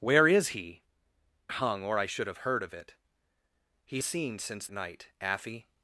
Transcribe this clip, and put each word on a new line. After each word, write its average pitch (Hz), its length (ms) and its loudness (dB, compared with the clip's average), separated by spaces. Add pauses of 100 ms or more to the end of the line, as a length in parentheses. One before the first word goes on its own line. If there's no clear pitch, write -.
"Where 143 260 8
is 185 220 6
he? 87 320 -10 (720)
Hung, 110 300 0
or 104 160 0
I 101 80 2
should 101 220 -4
have - 180 -10
heard 127 160 0
of 90 100 -10
it." 87 220 -16 (880)
"He 131 180 -6
seen 131 380 -4
since 104 320 -10
night, 92 380 -10 (120)
Afy." 98 460 -4 (160)